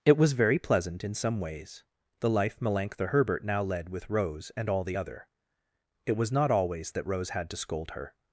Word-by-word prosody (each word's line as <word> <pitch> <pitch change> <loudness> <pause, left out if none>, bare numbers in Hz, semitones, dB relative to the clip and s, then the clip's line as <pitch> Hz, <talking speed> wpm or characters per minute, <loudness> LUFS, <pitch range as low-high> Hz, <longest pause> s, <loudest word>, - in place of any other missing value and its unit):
It 150 -1 +9
was 155 -2 +6
very 115 -5 +5
pleasant 90 +2 0
in 105 0 -4
some 115 0 -1
ways, 80 -4 -9 0.4
the 115 - +3
life 105 -1 +1
Melanctha 100 -4 -1
Herbert 140 -4 +3
now 100 -1 0
led 90 -3 -3
with 90 -1 -9
Rose 95 -7 -2
and 115 -2 -3
all 95 -2 +1
the 90 0 -4
other. - - -6 0.8
It - - +3
was 115 0 0
not 145 +2 +3
always 90 -3 +1
that - - -4
Rose 95 -1 -3
had - - -4
to - - -7
scold 80 0 -5
her. - - -10
100 Hz, 210 wpm, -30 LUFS, 90-115 Hz, 0.8 s, It